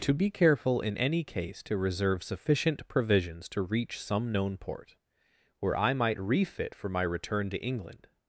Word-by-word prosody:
To 140 Hz, -, +3 dB
be 195 Hz, +7 st, +2 dB
careful 150 Hz, -10 st, +4 dB
in 105 Hz, -1 st, -3 dB
any 155 Hz, +7 st, +2 dB
case 90 Hz, -, -6 dB
to 105 Hz, -, -2 dB
reserve 95 Hz, -1 st, 0 dB
sufficient 150 Hz, -, 0 dB
provisions 95 Hz, -, +1 dB
to 100 Hz, -, -2 dB
reach 110 Hz, +5 st, -2 dB
some 110 Hz, +3 st, -2 dB
known 100 Hz, -2 st, 0 dB
port, 90 Hz, -2 st, -11 dB, 0.6 s
where -, -, 0 dB
I 130 Hz, -, +3 dB
might 115 Hz, -5 st, +1 dB
refit 125 Hz, -, 0 dB
for -, -, -7 dB
my 90 Hz, -2 st, -1 dB
return 90 Hz, +4 st, -1 dB
to 95 Hz, -, -3 dB
England. 120 Hz, -8 st, -7 dB
105 Hz, 175 wpm, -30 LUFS, 95-130 Hz, 0.6 s, careful